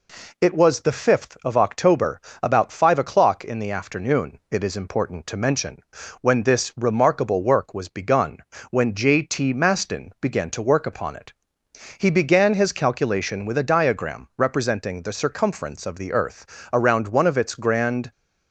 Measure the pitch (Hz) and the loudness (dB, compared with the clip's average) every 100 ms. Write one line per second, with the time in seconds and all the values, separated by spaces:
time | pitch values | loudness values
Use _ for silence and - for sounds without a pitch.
0 | _ - - _ 175 165 170 - 156 - | _ -20 -20 _ 0 6 4 4 -4 0
1 | - 190 - - 131 117 104 - 185 156 | 2 2 0 -8 0 2 2 4 2 4
2 | 85 - - - - 120 - - 165 156 | 0 -4 -18 -6 0 2 0 2 2 2
3 | 131 196 139 95 - 113 104 98 - 98 | 0 4 4 2 -8 -8 -6 -6 -8 -8
4 | 104 143 80 - _ 107 98 98 92 113 | 0 0 0 -12 _ -4 -2 -6 -4 -4
5 | 90 87 - 101 120 139 78 - _ - | -4 -6 -10 -4 -2 -2 -6 -14 _ -20
6 | - - 123 123 113 123 - - 117 110 | -20 -2 0 2 2 0 -2 -4 -2 2
7 | 135 151 117 95 101 131 - 98 92 - | 2 2 -2 0 2 0 0 -10 -10 -10
8 | 98 135 87 - _ - - 123 120 101 | 0 0 0 -6 _ -20 -4 0 0 2
9 | 131 147 156 - 135 127 175 196 - 78 | 2 2 0 -4 -2 0 0 0 -4 -8
10 | 65 - 135 113 87 - 110 151 - - | -10 -6 -4 -2 -4 -4 0 0 0 -8
11 | 80 67 - _ _ _ _ - - - | -10 -10 -20 _ _ _ _ -20 -20 -2
12 | 196 170 143 180 208 202 196 - 135 - | 2 2 4 4 4 2 0 0 -2 0
13 | 127 98 - 101 101 127 135 165 151 101 | -2 -2 -2 -6 -4 -4 0 2 2 0
14 | 82 67 - - 131 143 120 104 104 90 | -6 -10 -16 -2 -2 0 -2 -2 -4 -8
15 | 95 - 143 - 208 - 76 73 - 90 | -8 -4 -4 0 -2 -2 -10 -8 -10 -8
16 | 92 - 90 - - - - 123 120 113 | -4 -2 -2 -8 -20 -20 -4 2 2 2
17 | 101 120 175 135 113 - 113 113 120 123 | 0 2 2 0 -4 -2 -2 0 0 -4
18 | 120 _ _ _ _ | -8 _ _ _ _